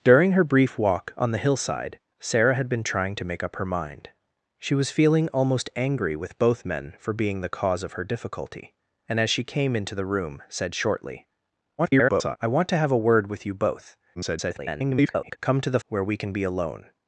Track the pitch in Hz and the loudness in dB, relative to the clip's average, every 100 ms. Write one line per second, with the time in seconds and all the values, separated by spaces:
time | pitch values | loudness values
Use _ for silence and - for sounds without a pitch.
0 | 127 131 190 190 160 135 131 - 104 87 | 10 8 8 4 4 4 4 2 0 0
1 | - - 120 110 143 131 - 65 62 - | -4 -4 -2 0 0 0 -2 -6 -6 -12
2 | _ _ - 117 117 131 127 120 107 101 | _ _ -2 2 4 2 -2 -4 -2 -2
3 | 95 101 87 87 90 - 95 90 76 69 | -2 -4 -6 -6 -6 -6 -4 -4 -4 -12
4 | - _ _ _ _ _ - 139 135 - | -20 _ _ _ _ _ -2 0 0 4
5 | 156 160 160 131 135 127 - - 131 139 | 4 4 2 0 2 0 -2 -4 -2 0
6 | 90 78 87 - 120 120 92 76 71 - | -2 -4 -8 2 2 2 -4 -6 -6 -10
7 | - 110 107 98 90 - 98 90 92 - | -8 -2 -2 -2 -6 -2 0 0 -4 -8
8 | 92 117 101 - 67 - - _ _ _ | -6 -6 -6 -10 -10 -12 -18 _ _ _
9 | - 113 113 - 120 147 139 117 98 98 | -6 -2 0 -2 -2 -2 0 -2 -4 -6
10 | 95 98 82 71 - - 92 - 110 92 | -2 -2 -2 -10 -14 -6 -6 -2 -2 -2
11 | 69 62 _ _ _ _ _ - 170 135 | -4 -12 _ _ _ _ _ -4 2 4
12 | 123 95 - - 113 135 185 165 151 127 | 4 2 0 -4 0 0 0 0 2 2
13 | 110 113 104 104 104 98 104 - - _ | 4 4 2 -6 -6 -2 -2 -2 -14 _
14 | _ 87 90 82 92 85 76 76 135 131 | _ -10 -6 -4 -4 -6 -8 -2 0 2
15 | 139 - - - - 135 135 127 - 104 | 2 0 -4 -6 0 0 0 -2 -2 -4
16 | 95 104 101 98 95 92 82 53 - _ | -2 -2 -2 -2 -2 -2 -4 -6 -16 _